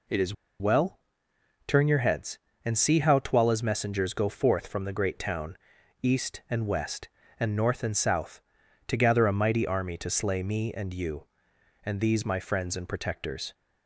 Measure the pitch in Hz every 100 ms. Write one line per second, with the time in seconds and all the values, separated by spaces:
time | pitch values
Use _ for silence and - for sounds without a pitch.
0 | _ 107 92 101 _ _ 101 123 185 _
1 | _ _ _ _ _ _ - 143 147 147
2 | 120 78 - - _ _ 117 113 - 160
3 | 151 139 - 123 117 113 110 107 104 101
4 | 92 - 101 - 131 90 - 101 95 98
5 | 95 - - 85 78 87 _ _ _ _
6 | 127 131 - - _ 117 107 87 76 -
7 | - _ _ _ 113 104 113 127 113 104
8 | 117 87 - - _ _ _ _ - 120
9 | 120 117 107 101 107 113 110 95 92 85
10 | 90 - 104 92 95 107 110 - 95 90
11 | 85 73 - _ _ _ _ _ - 101
12 | 110 110 110 92 - 98 90 90 90 98
13 | 92 85 78 67 - _ _ _